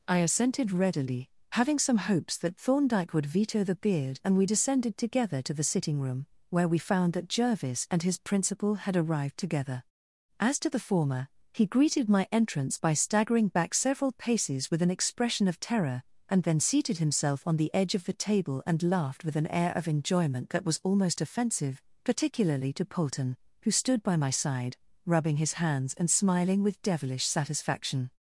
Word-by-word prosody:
I 180 0 +3
assented 235 - +2
readily, 145 -9 -1 0.2
having 250 +6 +2
some 265 -3 +4
hopes 190 -6 0
that 175 +2 -4
Thorndyke 255 -10 +1
would 155 -2 0
veto 210 +6 0
the 190 -1 -1
beard, 150 -9 -2
and 195 0 +3
we 195 0 +5
descended 235 +2 +2
together 230 - -1
to 160 - -5
the 155 0 -1
sitting 155 -3 0
room, 130 +1 -4 0.2
where 175 -1 +2
we 170 - +3
found 180 +1 +1
that 180 -1 -5
Jervis 175 - 0
and 175 -2 +1
his 180 0 0
principal 200 +2 0
had 195 -1 -4
arrived 155 -4 -1
together. 135 -9 -4 0.6
As 260 +8 +2
to 325 - -1
the 260 -4 -2
former, 145 -10 -1 0.2
he 225 - +3
greeted 275 - +3
my 195 -3 +4
entrance 215 -12 0
by 165 -2 +2
staggering 215 - +3
back 170 -1 0
several 270 -1 +2
paces 175 - -1
with 170 +1 0
an 180 0 +3
expression 220 +2 +1
of 175 -2 -2
terror, 160 - -2 0.3
and 190 -3 +3
then 160 -3 +1
seated 275 - +2
himself 145 -2 +1
on 165 -2 +1
the 155 0 -1
edge 190 -1 +1
of 195 -3 -2
the 190 - -3
table 180 -12 -1
and 175 -1 0
laughed 175 -4 -1
with 155 - -4
an 155 +2 0
air 175 0 0
of 175 -1 -3
enjoyment 150 -3 0
that 175 - -1
was 160 -2 0
almost 190 -4 +1
offensive; 160 - -2 0.2
particularly 215 - 0
to 185 +5 -4
Polton, 135 -7 -3 0.3
who 215 - +1
stood 255 +3 +3
by 200 -5 0
my 140 -4 +1
side, 125 -2 -2 0.3
rubbing 160 -3 +2
his 155 -1 +1
hands 140 -5 -1
and 175 -3 -1
smiling 190 +2 +4
with 205 -2 -1
devilish 135 -10 -1
satisfaction. 145 -4 -2
175 Hz, 180 wpm, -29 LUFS, 150-210 Hz, 0.6 s, we